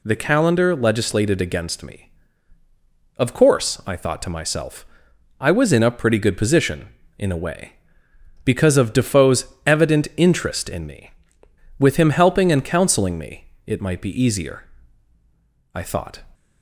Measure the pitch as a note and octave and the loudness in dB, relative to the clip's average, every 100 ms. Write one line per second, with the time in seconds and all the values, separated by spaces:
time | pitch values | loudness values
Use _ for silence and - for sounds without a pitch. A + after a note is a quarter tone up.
0 | G#2+ G#2+ - D3+ E3 F3 F3+ D#3+ A#2 A2+ | -4 -4 0 0 2 2 0 0 0 0
1 | A2+ G#2+ G#2 F#2+ F2+ F2+ E2+ - C2 - | -2 -2 0 -2 -2 -4 -6 -12 -14 -20
2 | _ _ _ _ _ - _ _ _ _ | _ _ _ _ _ -20 _ _ _ _
3 | _ - B2 - C4 - - - - F2 | _ -6 -6 4 4 4 -4 -8 -10 -8
4 | E2+ D#2 - E2 D#2+ E2 C2 - - - | -8 -8 -8 -8 -8 -8 -10 -16 -20 -20
5 | _ _ _ _ C3+ G3+ C4 A#2+ A#2 - | _ _ _ _ 0 2 4 4 2 0
6 | A2+ A2+ G#2 F2+ G#2+ E3 - D2 - _ | 0 2 0 0 0 2 0 -8 -14 _
7 | - - G2+ E2+ E2+ - - _ _ _ | -20 -10 -6 -6 -6 -10 -18 _ _ _
8 | _ _ - - - A#2+ D#3 C#3 A2+ C3 | _ _ -20 -6 -2 2 4 4 2 0
9 | - C#3 C3+ B2+ - _ - D3+ D#3 D3+ | 2 4 4 2 -4 _ 0 2 2 2
10 | D3 - F3+ E3 - - - F#2 D2+ C#2 | -2 2 2 2 -4 -8 -10 -10 -12 -16
11 | - _ _ _ _ _ - - C3+ C3+ | -20 _ _ _ _ _ -20 2 2 4
12 | D#3+ C3+ F3+ F3+ F#3 C#3+ - F3 F#3 - | 2 4 4 4 2 0 0 0 0 0
13 | F#2 E2+ B1+ - - _ - G#2 F#2+ F2+ | -2 -6 -10 -16 -20 _ -10 -6 -6 -6
14 | G2+ F2 B2+ G2 C#2 - - - - _ | -6 -2 0 -2 -8 -12 -20 -20 -20 _
15 | _ _ _ _ _ _ _ F2+ F2 E2+ | _ _ _ _ _ _ _ -12 -8 -8
16 | - - - _ _ _ | -8 -18 -20 _ _ _